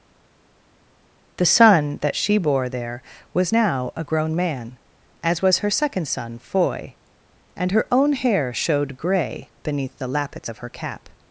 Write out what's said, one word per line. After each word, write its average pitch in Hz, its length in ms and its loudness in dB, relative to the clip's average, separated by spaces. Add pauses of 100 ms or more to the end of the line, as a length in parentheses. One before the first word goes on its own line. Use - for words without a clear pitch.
(1400)
The 180 80 2
son 156 560 6
that 147 120 0
she - 220 0
bore 139 320 0
there 120 340 -6 (300)
was 180 220 0
now 156 420 2
a 170 80 -6
grown 160 320 -2
man, 131 440 -4 (440)
as 170 200 0
was 185 160 4
her 208 120 0
second 202 380 -2
son, 117 300 -6
Foy, 135 560 -2 (600)
and 180 160 -2
her 214 200 2
own 285 220 4
hair 190 440 0
showed 143 420 -2
grey 170 540 -2 (120)
beneath 143 360 -4
the 127 100 -4
lappets 143 400 -6
of 113 120 -8
her 120 100 -10
cap. - 400 -10 (220)